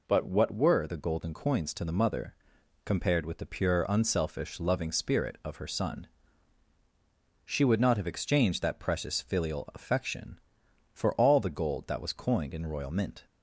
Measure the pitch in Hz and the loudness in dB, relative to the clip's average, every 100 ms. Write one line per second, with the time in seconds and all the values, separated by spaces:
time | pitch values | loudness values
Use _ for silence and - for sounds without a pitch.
0 | _ 98 - 92 110 104 151 127 78 82 | _ 2 4 2 2 2 2 2 0 -4
1 | 82 80 85 78 143 123 78 - 82 87 | -2 -2 -4 -4 0 0 -2 -4 -2 0
2 | 110 64 - _ _ _ _ _ - 98 | 0 0 -8 _ _ _ _ _ -2 0
3 | 98 87 78 82 85 - 92 90 90 104 | 2 0 0 -8 -8 0 2 2 2 2
4 | 113 90 78 - 76 - 85 90 82 - | 2 0 -2 -4 -8 -4 0 0 0 -4
5 | - 131 62 - 80 - - - 92 - | 0 -2 -2 -6 -10 -8 -8 -4 -4 -4
6 | 87 _ _ _ _ _ _ _ _ _ | -14 _ _ _ _ _ _ _ _ _
7 | _ _ _ _ - - 135 110 127 110 | _ _ _ _ -8 2 4 6 4 4
8 | 87 - - 147 110 85 80 - - 85 | 0 -6 0 2 4 2 -2 -2 -2 -2
9 | - - - 92 82 73 - - - 131 | -2 -6 -2 -2 0 -4 -8 -14 -2 -2
10 | - - - - _ _ _ _ _ - | -2 -8 -10 -16 _ _ _ _ _ -2
11 | 107 - 123 143 92 76 80 67 - 60 | 0 4 6 6 2 -2 -2 -2 -4 -6
12 | 62 - - 120 71 80 80 73 69 87 | -4 -6 0 0 0 -4 -4 -4 -2 -2
13 | 76 - _ _ | -4 -8 _ _